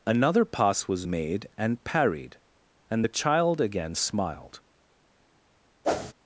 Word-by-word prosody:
Another 140 - +5
pass 100 - +1
was 90 -2 -3
made 85 +3 -4
and 115 +2 -1
parried, 65 -4 0 0.5
and 115 +1 0
the 115 - +2
child 160 +6 +2
again 90 -6 -2
smiled. - - -2
110 Hz, 105 wpm, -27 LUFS, 90-135 Hz, 0.5 s, Another